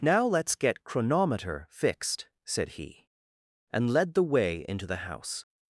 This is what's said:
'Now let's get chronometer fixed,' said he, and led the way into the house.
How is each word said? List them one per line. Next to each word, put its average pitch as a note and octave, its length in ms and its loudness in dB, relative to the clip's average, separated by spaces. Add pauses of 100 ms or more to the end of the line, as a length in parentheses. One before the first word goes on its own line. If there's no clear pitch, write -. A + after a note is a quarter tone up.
'Now G3 220 4
let's F3+ 300 0
get - 280 0
chronometer A#2 840 0
fixed,' - 580 -4 (160)
said - 260 -4
he, - 380 -14 (640)
and A#2 220 0
led E3 240 2
the F#3 80 4
way G#2+ 440 0
into G2 200 -6
the F2+ 200 -6
house. - 380 -10 (240)